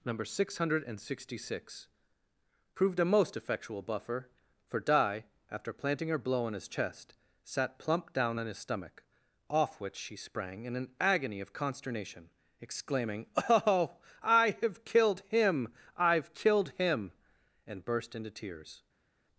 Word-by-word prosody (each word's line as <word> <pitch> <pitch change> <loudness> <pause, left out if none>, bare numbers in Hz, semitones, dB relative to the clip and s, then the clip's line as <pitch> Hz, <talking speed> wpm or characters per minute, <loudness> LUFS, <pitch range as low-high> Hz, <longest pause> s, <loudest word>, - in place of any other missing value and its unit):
Number 115 -2 -3
six 190 - -1
hundred 155 -10 0
sixty - - -6
six - - -13 0.8
proved 190 -1 +2
a - - +7
most 195 0 +4
effectual 105 -4 -5
buffer, 120 +5 -5 0.4
for - - -3
Di, 105 +2 +3 0.2
after - - -7
planting 145 +3 -2
her 160 -1 +1
blow 125 -2 0
on 110 - -4
his 100 - -9
chest, - - -4 0.3
sat 130 0 -2
plump 170 +2 -1
down 115 -3 +1
on 115 - -3
his 110 - -8
stomach, - - -7 0.5
off - - +2
which - - -7
she - - -8
sprang 95 +5 -8
in 125 0 -5
an 125 0 -5
agony 150 - +3
of 100 - -9
consternation, 120 - -6 0.3
exclaiming 115 -5 -3 0.2
"Oh! 200 -8 +5 0.3
I 230 -2 +7
have 225 0 -1
killed 210 -4 +5
him! 180 - +3 0.2
I've 170 -4 +4
killed 210 -3 +4
him!" 155 - +1 0.5
and 95 -4 -10
burst 120 -1 -2
into 110 -1 -7
tears. 80 -8 -12
130 Hz, 145 wpm, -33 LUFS, 110-175 Hz, 0.8 s, a